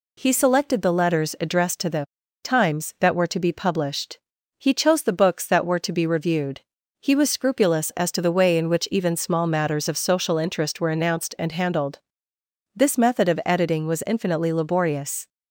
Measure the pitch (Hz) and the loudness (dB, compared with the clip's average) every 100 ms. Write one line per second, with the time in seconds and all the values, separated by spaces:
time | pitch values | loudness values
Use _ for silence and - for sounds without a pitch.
0 | _ _ 262 254 262 262 285 233 208 175 | _ _ -2 2 4 2 2 0 2 2
1 | 175 165 156 - 160 180 175 - 175 156 | 2 0 -2 -6 -2 0 -2 -2 -4 -4
2 | 143 _ _ _ - 254 185 151 - _ | -6 _ _ _ -2 0 2 0 -8 _
3 | 185 175 175 180 175 - 190 160 143 - | 0 2 -2 0 -2 -2 -2 -2 -4 -6
4 | - - _ _ _ _ 277 269 311 320 | -10 -14 _ _ _ _ 0 2 2 2
5 | - 180 190 - - 175 170 175 - 175 | 0 2 2 2 0 0 2 -2 -2 -2
6 | 165 165 170 160 139 135 _ _ _ _ | 0 0 0 -2 -2 -8 _ _ _ _
7 | - 277 294 - 254 262 190 160 - - | 0 2 2 0 -2 2 2 2 -2 -4
8 | 175 - 170 175 185 165 165 170 - 190 | -4 0 0 4 4 4 2 0 0 0
9 | 180 170 - 165 170 156 151 151 160 147 | 0 -2 -2 0 0 0 0 -2 -2 -4
10 | - 185 - 160 165 - 151 - 165 160 | -2 -2 0 -2 -2 -4 -4 -2 -2 0
11 | 170 165 - - 165 160 180 165 139 - | 0 -2 -6 -6 -6 -2 -2 -2 -4 -8
12 | _ _ _ _ _ _ _ 202 285 - | _ _ _ _ _ _ _ 2 2 4
13 | 233 247 175 165 - 180 170 160 156 165 | 2 4 2 0 0 0 0 0 -2 -4
14 | - 226 180 160 165 165 156 175 175 143 | -2 -2 -2 -2 0 -2 0 0 0 -2
15 | 143 - - _ _ | -6 -10 -12 _ _